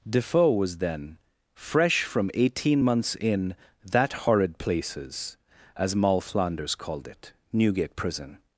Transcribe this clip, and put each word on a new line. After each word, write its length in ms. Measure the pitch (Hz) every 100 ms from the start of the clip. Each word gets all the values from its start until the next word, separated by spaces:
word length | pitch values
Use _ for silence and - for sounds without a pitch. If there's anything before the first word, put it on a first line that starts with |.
| 113
Defoe 420 | 123 - 165 170
was 260 | 107 95 85
then 400 | 87 78 73 80 _ _ _
fresh 500 | _ - 151 170 -
from 280 | - 123 98
eighteen 500 | - 127 - 151 143
months 340 | 123 120 113
in 400 | - 110 101 92 90 - _
"that 280 | 95 117 135
horrid 440 | - - 107 92 80
places," 800 | - 85 - - 67 - - - _ _ -
as 200 | - 95
Moll 260 | 101 98 92
Flanders 540 | - 104 90 82 73
called 320 | - - 76 65
it, 260 | - - _ _
Newgate 420 | 113 110 92 80
Prison. 440 | - 92 78 69 71 _